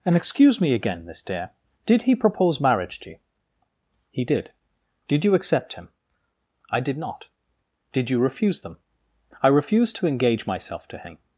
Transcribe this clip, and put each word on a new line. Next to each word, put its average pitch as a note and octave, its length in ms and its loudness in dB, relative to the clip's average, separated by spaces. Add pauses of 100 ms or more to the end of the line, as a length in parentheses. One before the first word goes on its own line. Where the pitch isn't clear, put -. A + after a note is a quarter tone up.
"And F3 100 4
excuse C4 440 4
me D3+ 140 2
again, F2+ 320 -4
Miss E2 160 -12
Dare F2+ 300 -8 (340)
did A#3 180 4
he B3+ 120 4
propose F3+ 440 0
marriage A2+ 420 0
to - 100 -16
you?" D#2+ 60 -20 (920)
"He B2+ 140 -6
did." B2 280 -2 (560)
"Did D3+ 180 0
you G3+ 100 4
accept - 380 -2
him?" - 160 -16 (840)
"I A#2 80 0
did C3+ 180 -4
not." D3+ 300 -12 (640)
"Did B2 180 -2
you B2 80 0
refuse C3+ 420 0
them?" D#2+ 180 -14 (640)
"I C3+ 60 2
refused G#3 480 2
to F3+ 100 -2
engage B2 400 0
myself F2 420 -8
to E2+ 100 -14
him." E2 200 -16 (180)